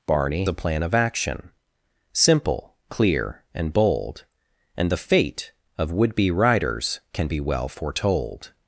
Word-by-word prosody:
Barney 75 +4 +1
a 95 - +1
plan 85 -3 -3
of 85 +4 -3
action, 115 0 0 0.6
Simple, 160 -3 +3
clear, - - 0
and 80 -2 -4
bold; 105 -1 +1 0.5
And 85 +1 0
the 90 - 0
fate - - +1 0.3
of 80 +1 -2
would 110 +4 +2
be 100 -3 +3
riders 110 +4 +2
Can 75 - -3
be 80 -2 -3
well 70 -3 -3
foretold. - - -3
85 Hz, 140 wpm, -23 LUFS, 80-105 Hz, 0.6 s, Simple